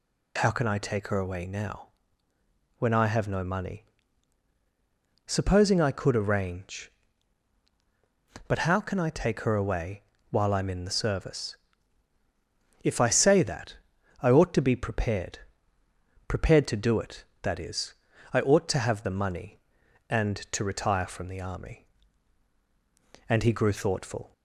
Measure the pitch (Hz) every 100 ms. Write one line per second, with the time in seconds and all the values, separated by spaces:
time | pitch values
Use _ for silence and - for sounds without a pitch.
0 | _ _ _ - 117 - 117 104 - 104
1 | - 101 92 92 90 98 107 - - _
2 | _ _ _ _ _ _ _ _ 120 113
3 | 110 113 104 95 92 92 90 104 _ _
4 | _ _ _ _ _ _ _ _ _ _
5 | _ _ - - - 202 202 185 147 -
6 | 143 117 101 101 92 90 - - - _
7 | _ _ _ _ _ _ _ _ _ _
8 | _ _ _ - - 123 156 196 - 196
9 | 160 - 120 107 117 104 98 90 85 101
10 | _ _ _ 110 104 98 95 90 90 -
11 | 113 95 - - - - _ _ _ _
12 | _ _ _ _ _ _ _ _ 160 -
13 | 120 - 196 196 117 82 - - _ _
14 | _ - 127 135 180 - 135 120 - -
15 | - 104 85 - - _ _ _ _ _
16 | _ _ _ - - 156 - 107 113 110
17 | - - _ _ 101 87 80 - - -
18 | _ - - 131 127 160 - 143 117 107
19 | 98 95 98 87 92 _ _ _ _ _
20 | _ 113 104 98 - - 101 92 110 98
21 | 87 - 90 95 92 90 - - _ _
22 | _ _ _ _ _ _ _ _ _ _
23 | _ - - 113 113 107 107 101 104 95
24 | - - - _